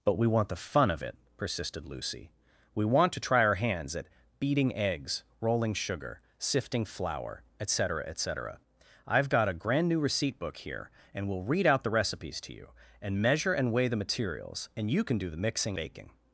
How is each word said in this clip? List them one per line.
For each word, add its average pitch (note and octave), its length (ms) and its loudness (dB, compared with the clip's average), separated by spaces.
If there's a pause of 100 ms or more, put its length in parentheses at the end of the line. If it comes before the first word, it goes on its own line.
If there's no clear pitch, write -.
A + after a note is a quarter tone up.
"But F#2+ 140 4
we A#2 100 4
want A2 220 4
the F#2 60 -4
fun C#3 340 4
of D2+ 140 -2
it," A#1+ 120 -8 (220)
persisted E2 500 -6
Lucy; C2 440 -10 (420)
"we G#2+ 120 0
want D3+ 280 4
to - 60 -8
try A#2+ 260 4
our G#2 100 6
hands F2 400 -2
at D#2 120 -6 (320)
beating C#3 360 2
eggs, F#2+ 480 -2 (160)
rolling A2+ 340 0
sugar, C#2+ 480 -6 (180)
sifting A#2+ 460 0
flour, C#2+ 580 -6 (140)
et G2+ 100 -4
cetera, E2+ 380 0
et D#2 120 -10
cetera. C#2 420 -6 (460)
I've C3+ 220 2
got A#2 200 4
a F#2 60 -2
grand C3 340 0
new E3 120 2
receipt C#3 380 0
book D#2 200 -6
here, A#1 320 -10 (220)
and G2+ 160 -4
we'll F#2+ 140 -2
read E3 240 0
out C#3 180 4
the A2 60 0
recipes G2 520 -2
to - 120 -14
you, G1+ 160 -18 (320)
and G2 180 -2
measure D3+ 320 2
and C3 200 2
weigh B2 160 2
the A#2 80 0
materials, D#2 800 -4
and G#2+ 140 -2
you F#3+ 140 2
can A#2 140 0
do F2+ 120 -2
the D#2 60 -8
mixing G2 400 -2
baking." D2 420 -8 (200)